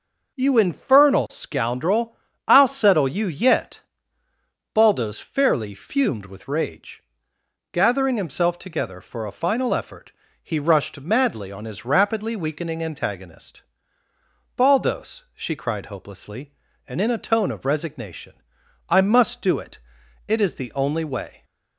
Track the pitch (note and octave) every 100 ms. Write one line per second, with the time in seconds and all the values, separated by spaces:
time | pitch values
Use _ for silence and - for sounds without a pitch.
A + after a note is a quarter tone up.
0 | _ _ _ - C4+ B3 F#3+ - - C4+
1 | D4 F#3+ A2 - - C3+ A#2 B2 D#3+ G#3+
2 | A#3 _ _ _ - B3+ C#4 - G#3 E3
3 | C#3 E3 G#3 D3 A#3+ D#3+ - - _ _
4 | _ _ _ _ _ _ _ G#3+ A3 C3+
5 | A2 G#2 - - C#4 C#3 G#2 G2 - C#4
6 | B3+ A2+ F#2 F#2+ - D3+ B2+ D#2 - -
7 | _ _ _ _ _ _ _ E3+ G#3 B3
8 | C4+ A#3+ E3+ - F3 E3+ F3+ D#3 A#2 F2+
9 | - A#2 G#2+ - E3+ A#3 B3+ D3 - F#2
10 | - _ _ _ - D#3 D3 D#3 - -
11 | C#3+ A#3 B3+ A#2 G2 G2 A2 G2+ A#2+ D#3
12 | G3+ A3 G#3+ A3+ D#3+ D#3 E3 E3 D#3+ D3+
13 | A2+ F#2+ F2+ D#2+ - - _ _ _ _
14 | _ _ _ _ _ - C4 C4+ C#3 E2
15 | - - _ _ - D3+ - G#2 F#2 G2
16 | - G2 - G#2+ D3 _ _ _ - C3
17 | A3+ A#3 - A3+ F3+ G#2 C3 D3+ D#3 -
18 | G#2 - F#2 _ _ _ _ _ _ F#3
19 | G3 A#3+ A#3+ - F#3+ C3 - - - -
20 | _ _ - A3 G3 - B2 C#3 C#3 D#3+
21 | D#3 B2 E2+ - _ _ _